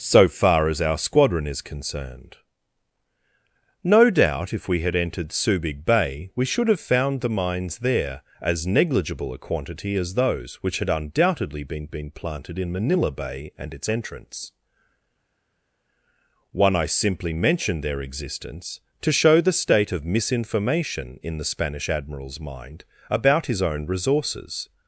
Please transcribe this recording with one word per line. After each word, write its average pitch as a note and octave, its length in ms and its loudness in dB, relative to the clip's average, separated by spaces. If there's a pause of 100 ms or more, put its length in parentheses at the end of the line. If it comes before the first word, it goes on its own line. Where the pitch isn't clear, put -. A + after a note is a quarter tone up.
So G#2 240 8
far E2 400 4
as D#2 140 -2
our D#2 160 2
squadron G2 480 2
is C#2+ 160 -6
concerned, C2+ 760 -10 (1500)
no A3 260 8
doubt E2+ 420 2
if - 160 -4
we F2 140 2
had F2 140 0
entered E2+ 340 -2
Subig D#2+ 560 0
Bay F2 500 2
we B2 80 0
should A3+ 260 0
have G3+ 100 4
found C3 420 0
the B2 80 -2
mines F2+ 480 -2
there F2 460 -2 (180)
as E2 240 0
negligible F#2 680 2
a B1+ 60 -8
quantity E2+ 580 -4
as F2+ 200 -2
those F2+ 400 -2
which - 240 -4
had F2+ 100 -2
undoubtedly D#2 760 0
been D#2 240 -6
been D2+ 240 -8
planted D#2+ 480 -8
in F2+ 140 -4
Manila G#2+ 400 0
Bay C#2 460 -8
and D2 160 -8
its C#2+ 160 -6
entrance. - 640 -8 (2000)
One F#2+ 240 4
I E2 100 4
simply F2 480 -2
mention F#2 480 0
their C#2+ 180 -2
existence C2+ 800 -10 (220)
to D#3 100 0
show D#3+ 300 6
the F3 180 0
state G#2+ 320 2
of D#2+ 140 -4
misinformation A2 1160 -2
in D#2+ 140 -6
the D2+ 120 -6
Spanish D2 400 -4
admiral's C#2 500 -6
mind C#2 440 -12 (260)
about C3+ 380 2
his F#2+ 160 0
own D2+ 240 -2
resources. F#2 840 -2 (180)